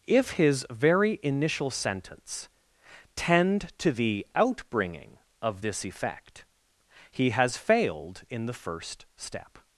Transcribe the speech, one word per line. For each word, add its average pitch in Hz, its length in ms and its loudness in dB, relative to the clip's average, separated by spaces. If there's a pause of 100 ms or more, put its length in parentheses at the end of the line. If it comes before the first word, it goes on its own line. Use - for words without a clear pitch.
If 247 240 4
his 143 380 4
very 170 540 4
initial 143 460 0
sentence - 800 -6 (640)
tend 180 640 2
to 175 140 2
the 110 340 0 (100)
outbringing 98 840 -2 (240)
of 104 220 -4
this 107 240 -4
effect, - 600 -10 (680)
he 127 200 0
has 123 260 2
failed 92 720 0
in 113 160 -8
the 120 80 -6
first - 520 -10 (120)
step. - 420 -14 (180)